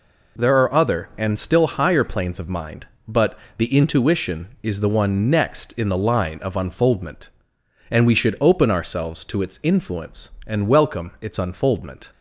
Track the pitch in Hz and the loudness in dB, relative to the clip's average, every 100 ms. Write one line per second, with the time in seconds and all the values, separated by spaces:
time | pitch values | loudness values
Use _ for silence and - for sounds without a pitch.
0 | _ _ _ 107 120 135 127 147 143 85 | _ _ _ -2 2 4 4 2 2 0
1 | 95 - 110 107 - 165 156 - 156 170 | -6 -4 -2 -2 2 2 2 0 2 2
2 | - 104 90 85 82 87 78 76 - _ | 0 -2 -4 -4 -6 -6 -8 -14 -20 _
3 | - 113 107 - - - 117 135 143 139 | -2 0 0 -2 -20 -4 2 2 4 2
4 | 127 170 - 80 92 - 110 101 104 107 | 2 0 -2 -6 -10 -8 -6 -2 0 2
5 | 101 98 110 160 123 - - - 104 92 | 2 2 2 2 0 -6 -10 -4 -2 0
6 | 104 117 82 78 95 95 92 - 127 101 | 0 0 -2 -4 -6 -4 -6 0 2 2
7 | 82 - - _ _ _ _ _ - 117 | -4 -12 -20 _ _ _ _ _ -2 2
8 | 117 113 120 95 151 185 117 90 85 87 | 4 4 2 2 2 4 2 2 -2 -6
9 | 82 82 - 101 92 - 151 190 - 87 | -6 -8 -6 -4 -4 -4 0 0 -2 -8
10 | 78 - - - - 107 101 143 151 95 | -8 -14 -18 -16 -6 -4 2 4 2 -2
11 | 85 - 110 - 90 87 135 98 73 64 | -10 -12 -8 -6 -6 0 0 0 -4 -16
12 | - _ | -20 _